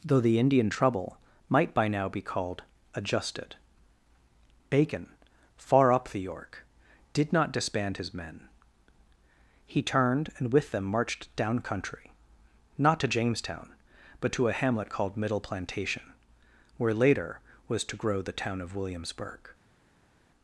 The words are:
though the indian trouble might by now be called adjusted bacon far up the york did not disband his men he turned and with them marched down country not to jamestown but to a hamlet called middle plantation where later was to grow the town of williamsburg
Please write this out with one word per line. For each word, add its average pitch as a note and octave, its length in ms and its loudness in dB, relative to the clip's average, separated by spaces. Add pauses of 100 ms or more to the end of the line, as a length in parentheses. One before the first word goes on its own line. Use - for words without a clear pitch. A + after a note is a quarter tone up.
though C#3 180 4
the A2+ 180 4
indian B2 300 4
trouble A#2+ 480 0 (300)
might - 280 2
by A2 120 2
now G2 220 -2
be G2 120 -6
called F2+ 420 -6 (320)
adjusted - 600 -4 (1160)
bacon C3+ 400 0 (440)
far C3 380 6
up - 160 0
the G#2 120 -6
york - 440 -12 (480)
did D3+ 180 0
not D3+ 200 2
disband G2+ 460 -4
his F2+ 200 -10
men E2+ 320 -12 (1200)
he C#3 160 0
turned C3 560 0
and A#2+ 140 0
with C#3+ 180 4
them G2 140 -2
marched A2 500 -2
down A#2 240 0
country - 540 -8 (640)
not D#3 240 2
to C3 80 0
jamestown A2+ 680 -2 (460)
but B2+ 120 0
to B2+ 140 2
a G#2 60 2
hamlet A2+ 360 0
called G2 280 -2
middle G#2+ 240 -2
plantation - 720 -6 (640)
where A2+ 160 2
later A2 480 4 (260)
was A2+ 180 -2
to - 120 -8
grow G2+ 240 0
the F#2+ 100 -4
town F#2 300 -6
of F2+ 160 -10
williamsburg F#2 720 -8 (960)